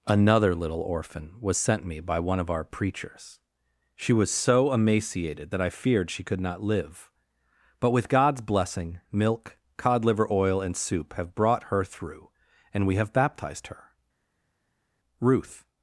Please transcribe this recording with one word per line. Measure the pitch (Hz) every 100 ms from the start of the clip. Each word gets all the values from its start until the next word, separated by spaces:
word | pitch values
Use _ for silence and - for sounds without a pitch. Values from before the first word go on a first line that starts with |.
| -
"Another | 104 104 110 104
little | 85 82 82
orphan | 90 82 - 82 78 98
was | 104
sent | 90 - 110
me | 87 78
by | 82 85
one | 87 92
of | 85
our | 82
preachers. | 73 - 98 - - - - - _ _ _ _ _
She | - -
was | 113 98
so | - - 123 139
emaciated | 123 110 107 104 95 82 73 76
that | 95
I | 90
feared | - 131 113 87
she | -
could | 90 95
not | 92 87
live, | 104 107 78 85 - _ _ _ _ _ _ _
but | 123
with | 123 -
God's | 135 143 135
blessing, | 107 101 90 - 82 87 _
milk, | 101 107 113 - _ _ -
cod | 127 120
liver | 113 107 110
oil | 98 95 95
and | 95 87
soup | - 90 -
have | - 87
brought | - 110 120
her | - 101
through | 95 - 80 78 - _ _ _ _
and | 101 98
we | 95
have | 104
baptized | 131 143 - 76 - -
her, | - - _ _ _ _ _ _ _ _ _ _ _ _ _
Ruth. | 120 127 - - _ _